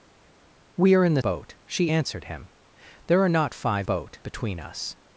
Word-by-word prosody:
"We 190 +2 +6
are 185 -1 +6
in 170 -3 +4
the 135 - +2
boat," 120 -6 -3
she 175 -3 0
answered 160 -2 -1
him. - - -12 0.6
"There 175 +3 +5
are 190 - +4
not 160 -3 +1
five 100 -5 -2
boat - - -5
between 95 -7 -7
us." 80 - -8
160 Hz, 175 wpm, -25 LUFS, 115-180 Hz, 0.6 s, We